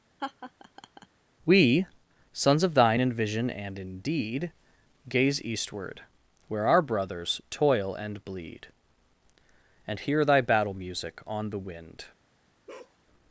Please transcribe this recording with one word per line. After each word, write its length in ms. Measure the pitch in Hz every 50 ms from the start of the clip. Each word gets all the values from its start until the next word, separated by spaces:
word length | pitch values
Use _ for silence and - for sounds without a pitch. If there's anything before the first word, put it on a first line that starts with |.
| _ _ _ _ 277 277 _ _ 254 254 _ _ - _ _ - - _ _ - - _ _ _ _ _ _ _ -
We, 400 | 156 185 196 160 120 123 165 190 - _ _ _ _ _ _ _ _
sons 300 | _ - - 139 143 156
of 120 | 180 180 151
thine 260 | 139 120 113 110 120
in 140 | 127 127
vision 360 | 117 113 110 104 107 110 120 123
and 300 | - 101 101 101 95 98
in 220 | 95 95 92 95
deed, 500 | 95 135 165 156 107 110 117 139 170 170 _ _ _ _ _ _ _ _ _ _ _ 127
Gaze 320 | - 123 131 139 143 143
eastward, 600 | - 117 110 - - - - 104 92 - - - - _ _ _ _ _ _ _ _ _
where 180 | 110 107 107
our 160 | 117 151 180
brothers 580 | 160 127 117 101 95 92 95 85 85 - - - _ _
toil 460 | - - 151 147 131 107 98 95 -
and 300 | - 107 107 104 101 _
bleed, 420 | 101 95 92 82 80 - - - - _ _ _ _ _ _ _ _ _ _ _ _ _ _ _ _ _ _ _ _ _ _ _
And 140 | - 107 107
hear 240 | - - 143 156 151
thy 160 | 143 143 139
battle 340 | 123 - 117 107 107 104 95
music 460 | 95 92 92 90 - - 82 _ - - -
on 220 | 107 107 107 107
the 100 | 104 101
wind. 460 | 95 95 85 82 82 80 - - - - _ _ _ _ _ _ _ _ _ _ _ - - 523 - _ _ _ _ _ _ _ _ _